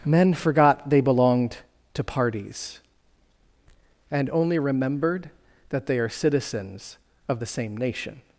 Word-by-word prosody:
Men 175 +5 +5
forgot 145 -3 +4
they 145 -1 +6
belonged 125 -3 +3 0.4
to - - -4
parties, 115 -5 -4 1.3
and 140 -3 -1
only 165 +1 +1
remembered 145 +5 -1 0.4
that 135 -3 -4
they 135 -4 0
are 115 -1 0
citizens 115 -10 -3 0.3
of 120 - -2
the 120 - -7
same 110 -1 -6
nation. 125 -1 -5
135 Hz, 120 wpm, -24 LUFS, 120-150 Hz, 1.3 s, they